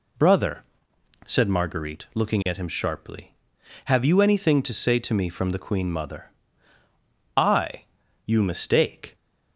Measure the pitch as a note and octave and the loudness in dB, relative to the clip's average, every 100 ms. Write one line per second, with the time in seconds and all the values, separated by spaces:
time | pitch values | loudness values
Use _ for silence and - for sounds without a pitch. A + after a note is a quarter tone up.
0 | _ - D#3+ F#3 F#2 - _ _ _ _ | _ 0 2 4 0 -6 _ _ _ _
1 | _ _ - - G#2 F#2 F2 E2 D#2 D#2 | _ _ -2 0 2 0 0 -4 -6 -10
2 | - A2 A2 G#2+ F#2 F2+ F2 - E2+ D#2 | -8 -4 -2 0 -2 -4 -6 -4 -4 -4
3 | - - - _ _ _ _ - - C3 | -10 -16 -16 _ _ _ _ -16 0 2
4 | C3 F#3 G#3 G3+ D#3+ D3 B2 A2+ - A#2+ | 4 4 4 2 4 2 0 -2 0 0
5 | - G#2+ F2+ - F#2 F#2 - G2 F#2 E2 | 0 0 -2 -2 -2 -2 -2 -2 0 -4
6 | D2 D2 - _ _ _ _ _ _ _ | -6 -10 -14 _ _ _ _ _ _ _
7 | _ _ _ - F3 F3 E2 - _ _ | _ _ _ 0 2 0 -2 -10 _ _
8 | _ _ - A2 G2 F2 - C3 D3 - | _ _ -2 0 2 -2 0 2 2 -4
9 | - _ _ _ _ | -20 _ _ _ _